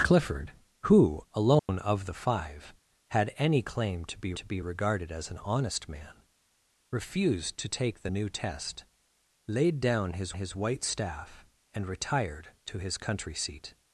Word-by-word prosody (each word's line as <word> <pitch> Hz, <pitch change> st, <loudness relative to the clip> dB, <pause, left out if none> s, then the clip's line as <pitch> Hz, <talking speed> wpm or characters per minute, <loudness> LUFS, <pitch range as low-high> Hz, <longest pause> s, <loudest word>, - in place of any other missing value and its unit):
Clifford, 175 Hz, -3 st, +4 dB, 0.3 s
who, 75 Hz, +1 st, +8 dB
alone 110 Hz, -2 st, +5 dB
of 105 Hz, +1 st, -1 dB
the -, -, -6 dB
five, 80 Hz, -, -3 dB, 0.4 s
had 105 Hz, 0 st, +2 dB
any 145 Hz, -1 st, +4 dB
claim 100 Hz, -10 st, -3 dB
to 85 Hz, -, -8 dB
be 100 Hz, -2 st, -5 dB
to 90 Hz, -, -7 dB
be 100 Hz, -3 st, -5 dB
regarded 90 Hz, +1 st, -1 dB
as 80 Hz, 0 st, -7 dB
an 90 Hz, -, -9 dB
honest 115 Hz, +3 st, -1 dB
man, 75 Hz, -1 st, -14 dB, 0.7 s
refused 175 Hz, -, 0 dB
to -, -, -4 dB
take 120 Hz, -4 st, -1 dB
the 95 Hz, -, -4 dB
new 100 Hz, +2 st, -1 dB
test, -, -, -5 dB, 0.6 s
laid 145 Hz, +7 st, +3 dB
down 115 Hz, -8 st, +2 dB
his 90 Hz, -1 st, -5 dB
his 95 Hz, 0 st, -7 dB
white 110 Hz, +7 st, -2 dB
staff, -, -, -3 dB, 0.3 s
and 100 Hz, -2 st, -5 dB
retired 95 Hz, -, -2 dB, 0.2 s
to -, -, -7 dB
his 90 Hz, -1 st, -3 dB
country 110 Hz, -1 st, -4 dB
seat. -, -, -5 dB
100 Hz, 155 wpm, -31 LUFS, 90-120 Hz, 0.7 s, who